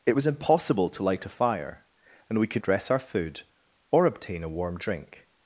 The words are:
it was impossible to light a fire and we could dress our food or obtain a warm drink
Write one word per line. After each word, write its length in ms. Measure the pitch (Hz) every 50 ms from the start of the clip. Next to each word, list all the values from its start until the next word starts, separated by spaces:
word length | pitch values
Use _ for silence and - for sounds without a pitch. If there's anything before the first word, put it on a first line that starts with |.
| _
it 120 | 147 117
was 100 | 139 139
impossible 640 | 156 143 139 - - 156 147 - - 135 98 90 85
to 140 | - - 98
light 220 | 95 95 90 -
a 40 | 98
fire 560 | - - 123 120 110 87 71 71 71 - _ _ _ _ _ - - - _ _
and 100 | 113 110
we 80 | 113
could 160 | 110 -
dress 340 | 113 - - 95 98 - -
our 80 | 127 135
food 440 | - - - 101 85 80 73 - - _ _ _ _ _ _ _ _ _
or 140 | - 165 180
obtain 380 | 160 - - - - 92 85
a 60 | 82 80
warm 280 | 80 85 90 87 87
drink 500 | 87 - 110 95 76 71 _ - - _ _ _ _ _